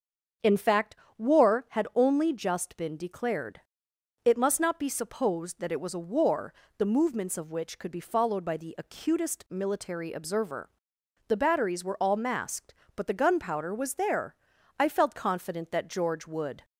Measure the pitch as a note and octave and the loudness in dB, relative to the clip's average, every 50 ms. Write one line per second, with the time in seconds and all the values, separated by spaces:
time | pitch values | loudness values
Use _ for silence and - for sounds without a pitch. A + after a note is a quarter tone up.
0 | _ _ _ _ _ _ _ _ - G#3+ G3+ G3 - A3+ G#3 G#3 A3 _ - _ | _ _ _ _ _ _ _ _ 4 4 4 4 4 2 2 2 0 _ -14 _
1 | _ _ _ - A3 B3+ D#4 D#4+ B3+ G3 G#3+ B3 C4 _ - A3+ G#3 - _ A#3+ | _ _ _ -4 2 6 8 8 8 8 6 2 -2 _ -4 -2 -2 0 _ 4
2 | B3 C4+ C#4 C#4+ D#4+ E4 C#4+ G#3 - F#3+ F3 F3 - - - - E3+ D#3 D#3 D3+ | 4 4 4 2 2 0 -2 -2 -2 -2 -2 -2 -4 -10 -8 -8 -6 -6 -6 -6
3 | F3 F3 - - A#3+ A#3+ G#3+ D#3 B2 G#2+ - - _ _ _ _ _ _ _ _ | -8 -10 -8 -6 -4 -2 -2 -2 -4 -8 -12 -16 _ _ _ _ _ _ _ _
4 | _ _ _ _ _ A#3+ A#3 A#3 B3 C#4+ C#4 - E4 E4 E4 _ D4 C4+ - - | _ _ _ _ _ 4 4 6 4 2 2 2 0 0 0 _ -6 -4 -4 -6
5 | - - - - C4+ G#3 F3 E3 E3 F3+ - _ F3+ E3+ E3 C3+ E3+ F3+ F#3+ F3 | -6 -8 -4 -2 0 0 0 -2 -6 -10 -10 _ -6 -4 -4 -4 -4 -6 -8 -8
6 | E3+ E3+ G#3+ D4+ D#4+ A3 D#3 B2 G2+ - _ - _ _ _ _ G3+ G3+ A3 C4+ | -8 -2 0 2 4 4 2 0 -4 -12 _ -20 _ _ _ _ 0 2 4 2
7 | E4 E4 A#3+ A3 F#3 F#3 - F#3 D#3 D#3 D#3+ E3 E3 - - _ - F3+ D#3+ F3 | 2 2 0 -4 -4 -4 -6 -8 -8 -6 -6 -6 -6 -6 -10 _ -10 -8 -8 -10
8 | - - - A3+ A#3 A#3 G#3 F#3+ F3 E3+ D#3+ D#3+ D#3+ E3 - - - _ - - | -10 -2 0 0 2 2 0 -2 -2 -4 -6 -6 -6 -12 -12 -14 -16 _ -18 -6
9 | - D4+ D#4+ E4+ E4 D#4 - _ - _ F#3 F#3 G3 G3 G3+ F#3+ - - F3 E3+ | 0 0 0 0 0 -4 -6 _ -10 _ -6 -4 -2 -2 -4 -4 -6 -8 -8 -6
10 | E3 E3 - D#3 D#3+ D#3 F#3+ A3 A3 E3 C#3 A#2 - _ _ _ _ _ _ _ | -6 -8 -8 -10 -6 -2 -2 -2 -2 -2 -6 -10 -10 _ _ _ _ _ _ _
11 | _ _ _ _ _ _ A3 G3+ C#4 D#4 E4+ D#4+ A#3+ F#3 F3+ F3 F3+ F#3 G3 - | _ _ _ _ _ _ 0 2 4 2 4 2 2 0 -2 -4 -4 -6 -2 2
12 | G3 F#3+ G3+ G#3+ A3+ B3+ A#3+ E3 - - - - _ - _ _ _ _ _ - | 2 2 2 2 0 -2 -2 -4 -4 -6 -8 -10 _ -16 _ _ _ _ _ -8
13 | F#3+ - G3+ F#3 C4+ E4+ F#4 E4 - F3+ D#3 D3+ D3+ E3+ G3+ A3 C4+ C4 - - | -4 -4 0 2 4 4 4 2 0 -2 -4 -4 -4 -4 -4 -4 -4 -4 -2 -2
14 | F#4+ G#4 D4 E3+ - - _ _ _ _ _ _ _ _ _ - C#4 D4+ - - | 0 0 0 -2 -2 -6 _ _ _ _ _ _ _ _ _ 0 0 2 4 2
15 | D#4+ - - - - G#3 F#3 F3+ - - E3+ E3 E3 _ - E3+ - E3 - F#3+ | 2 2 0 -4 -2 -2 -2 -2 -4 -8 -8 -8 -8 _ -4 -4 -4 -2 -4 -2
16 | F3 E3 E3 D#3+ - D#3+ D#3+ D#3+ D3+ C#3 A#2+ - _ _ _ | 0 0 -2 -4 -8 -8 -6 -6 -6 -6 -8 -12 _ _ _